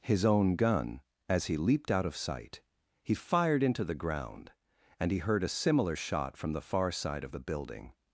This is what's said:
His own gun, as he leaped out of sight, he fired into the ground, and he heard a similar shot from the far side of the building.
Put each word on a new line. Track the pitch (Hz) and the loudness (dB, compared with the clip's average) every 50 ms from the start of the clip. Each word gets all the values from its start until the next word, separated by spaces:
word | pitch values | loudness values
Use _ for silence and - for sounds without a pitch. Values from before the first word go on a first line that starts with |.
| - | 2
His | - 110 92 98 | 2 2 4 6
own | 110 107 104 98 95 90 | 4 6 6 4 4 4
gun, | - 113 113 110 78 58 58 58 65 _ _ _ _ _ - | 2 2 2 2 0 0 -4 -8 -10 _ _ _ _ _ 0
as | 95 90 - | 0 0 2
he | - 85 | 0 -2
leaped | 76 80 104 143 151 - - | 0 4 2 2 2 2 0
out | 104 95 90 | 0 0 0
of | 85 - | -2 -4
sight, | - - - 71 60 57 - - - _ _ _ _ _ _ _ _ _ | -6 -6 -6 -6 -8 -10 -14 -18 -18 _ _ _ _ _ _ _ _ _
he | - 110 | -2 -2
fired | - - - - 175 170 160 151 139 | -2 0 0 0 2 4 2 2 4
into | 135 131 117 - 101 | 4 2 2 0 -2
the | 80 85 | -4 -4
ground, | 69 - 82 78 73 64 55 53 52 - - - _ _ _ _ _ _ _ _ _ | -4 -2 -2 -2 -2 -4 -8 -10 -16 -18 -20 -20 _ _ _ _ _ _ _ _ _
and | 92 87 | 0 0
he | 98 90 | 0 0
heard | 80 104 107 101 90 | 2 0 2 2 2
a | 82 | -2
similar | - - - 160 151 143 104 85 78 | -4 -2 0 2 2 4 2 0 -2
shot | - - - 92 78 69 69 - | -4 -4 -2 -2 -2 -2 -4 -6
from | - - 80 78 | -6 -4 -4 -4
the | 76 | -4
far | - - - 95 95 90 | -4 -2 0 0 0 0
side | 87 - - 76 73 71 67 | -2 -4 -6 -4 -6 -6 -8
of | 65 | -8
the | 71 71 | -10 -10
building. | 64 - 82 73 69 64 57 53 52 58 - _ _ _ | -6 -4 -6 -4 -6 -8 -10 -14 -14 -16 -20 _ _ _